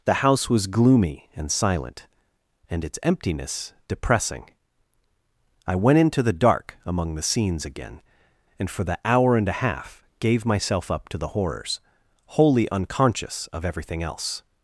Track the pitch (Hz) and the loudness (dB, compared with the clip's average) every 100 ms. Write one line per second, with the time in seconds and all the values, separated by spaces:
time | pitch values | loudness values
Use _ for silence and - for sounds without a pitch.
0 | - 95 135 135 - 117 98 101 120 131 | 0 2 2 2 2 0 2 4 6 6
1 | 85 71 _ - 76 - 104 85 64 - | 4 -2 _ -10 -6 -2 0 0 -4 -14
2 | - _ _ _ _ _ _ 85 78 - | -20 _ _ _ _ _ _ -6 -6 -4
3 | 156 180 101 76 65 - - _ - 101 | -2 -2 -2 -6 -6 -10 -12 _ -10 -8
4 | - 113 - 65 - _ _ _ _ _ | 0 0 0 -10 -14 _ _ _ _ _
5 | _ _ _ _ _ _ - 92 113 156 | _ _ _ _ _ _ -4 2 4 6
6 | 165 - 117 82 120 - - - - 87 | 4 2 0 4 4 2 -4 -14 -6 -4
7 | 82 78 - 123 101 82 - 65 58 - | -4 -6 -4 -2 -2 -2 -6 -12 -14 -16
8 | _ _ _ _ _ _ 95 - 90 85 | _ _ _ _ _ _ -8 -4 -4 -4
9 | 107 123 127 117 95 90 123 69 - - | 0 2 4 4 2 -2 -4 -4 -12 -20
10 | _ _ 113 117 113 101 - 95 - 80 | _ _ 0 0 0 -2 0 -4 -2 -6
11 | - 78 - 107 90 57 - - _ _ | -6 -8 -6 -4 -4 -4 -8 -10 _ _
12 | _ _ _ - 156 123 107 98 92 - | _ _ _ 4 4 6 2 -2 -4 2
13 | 131 - - - - 82 87 85 78 82 | 2 2 -8 -12 -10 -6 -6 -6 -8 -6
14 | 82 - - - _ _ | -6 -6 -10 -10 _ _